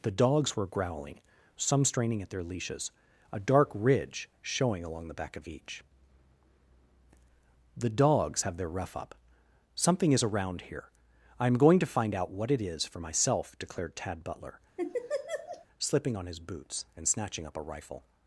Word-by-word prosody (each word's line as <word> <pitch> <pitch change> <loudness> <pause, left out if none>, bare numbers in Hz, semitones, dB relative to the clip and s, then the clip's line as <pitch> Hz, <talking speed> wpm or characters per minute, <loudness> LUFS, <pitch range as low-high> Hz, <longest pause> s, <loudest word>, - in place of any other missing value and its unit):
The 115 - -1
dogs 125 +7 +3
were 105 - 0
growling, 85 -7 -6 0.4
some 140 0 +3
straining 115 -5 +1
at 90 - -16
their 95 -2 -5
leashes, 85 0 -6 0.4
a 110 - -6
dark 135 +8 +6
ridge 125 +5 +1
showing 115 -10 0
along 80 0 -10
the 75 - -12
back - - -9
of - - -13
each. - - -12 1.9
"The 120 0 -1
dogs 140 +4 +4
have 95 -3 -5
their 90 -4 -4
rough 90 -1 -7
up. - - -10 0.6
Something 175 -2 +4
is 130 - +6
around 95 -6 -3
here. - - -12 0.5
I 125 - +3
am 125 0 +4
going 160 +7 +9
to 165 - -2
find 110 -5 +1
out 90 -2 -3
what 110 +7 -3
it 140 - +2
is 85 -6 -2
for 90 - -12
myself," 80 -1 +1
declared - - -8
Tad - - -7
Butler, - - -11 1.2
slipping 140 -6 +1
on 95 -3 -8
his 85 -2 -10
boots 85 -6 -8
and 85 -1 -1
snatching 95 -2 0
up 75 - -15
a 80 - -6
rifle. 75 -1 -12
100 Hz, 170 wpm, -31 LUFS, 85-130 Hz, 1.9 s, going